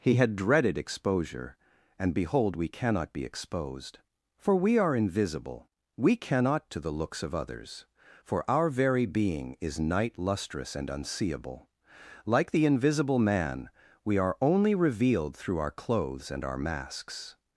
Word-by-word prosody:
He 125 -2 +5
had 120 -4 +4
dreaded 95 -1 +4
exposure: 70 -10 -3 0.4
and 95 -1 +1
behold, 110 - +1
we 85 0 -2
cannot - - -2
be - - -6
exposed, 65 -2 -8 0.4
for 200 - +3
we 205 +6 +4
are 170 -10 +3
invisible. 90 - -2 0.3
We - - +5
cannot 145 - 0
to - - -7
the 80 - -5
looks 75 +1 -5
of - - -5
others, - - -8 0.4
for - - -3
our 165 +3 +4
very 130 -2 +3
being 80 - -2
is 80 - -5
night 100 +9 0
lustrous 95 -4 -4
and 70 -1 -6
unseeable. 65 -2 -5 0.6
Like 120 +9 +3
the 155 -3 +4
Invisible 145 -1 +3
Man, 85 - +1 0.4
we 105 -1 +2
are 95 -1 +1
only 195 +10 +5
revealed 125 - +2
through - - -4
our - - -2
clothes 65 0 -3
and - - -6
our 65 -1 -5
masks. 70 -1 -7
100 Hz, 150 wpm, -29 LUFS, -, 0.6 s, He